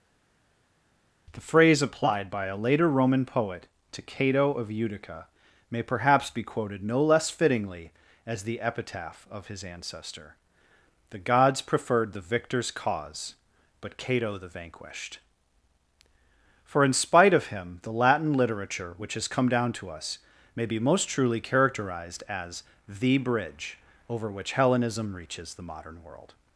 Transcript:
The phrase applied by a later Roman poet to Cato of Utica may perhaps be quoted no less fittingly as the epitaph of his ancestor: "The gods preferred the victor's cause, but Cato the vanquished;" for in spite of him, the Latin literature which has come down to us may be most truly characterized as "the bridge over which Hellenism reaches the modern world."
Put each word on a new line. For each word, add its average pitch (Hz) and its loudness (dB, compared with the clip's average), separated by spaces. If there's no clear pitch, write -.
The - -14
phrase 160 6
applied 104 -2
by 98 -4
a 98 -6
later 147 2
Roman 131 4
poet 98 -4
to - -14
Cato 135 2
of 117 -6
Utica 101 -6
may 117 -4
perhaps 135 4
be 117 -6
quoted 101 -6
no 120 0
less 156 4
fittingly 101 0
as 113 -6
the 113 -6
epitaph 98 -6
of 104 -14
his 101 -12
ancestor: 87 -14
"The 107 -12
gods 127 4
preferred 113 0
the 98 -10
victor's 117 -4
cause, 76 -6
but - -14
Cato 113 -2
the 90 -14
vanquished;" - -14
for 143 4
in 131 4
spite 180 6
of 160 2
him, 87 -10
the 113 -8
Latin 143 4
literature 104 -2
which 104 -10
has 110 -6
come 127 0
down 120 2
to 95 -10
us - -10
may 117 -2
be 110 -4
most 147 2
truly 117 0
characterized 98 -2
as 90 -8
"the 123 2
bridge 110 -4
over 110 -4
which 98 -8
Hellenism 120 2
reaches 85 -12
the 95 -14
modern 80 -14
world." 71 -18